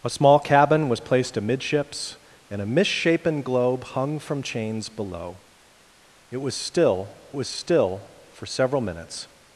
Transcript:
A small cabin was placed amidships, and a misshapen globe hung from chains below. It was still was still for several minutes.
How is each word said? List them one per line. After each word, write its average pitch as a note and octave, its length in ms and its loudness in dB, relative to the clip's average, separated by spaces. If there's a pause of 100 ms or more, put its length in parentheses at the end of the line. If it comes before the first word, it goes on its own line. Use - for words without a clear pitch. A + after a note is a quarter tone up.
A A#2+ 60 -4
small C#3+ 300 6
cabin D3 500 4
was A2+ 100 0
placed B2+ 380 0
amidships, C3 800 -4 (320)
and G2+ 100 -6
a G2+ 60 -6
misshapen E3 800 0
globe B2+ 400 0
hung C#3 340 -4
from C#3+ 260 -6
chains A2 460 -6
below. F2+ 540 -10 (880)
It B2 60 -8
was C3+ 180 -4
still G#2 540 2 (200)
was C3+ 180 -6
still G#2+ 540 0 (300)
for - 140 -16
several C3 360 0
minutes. E2+ 460 -8 (280)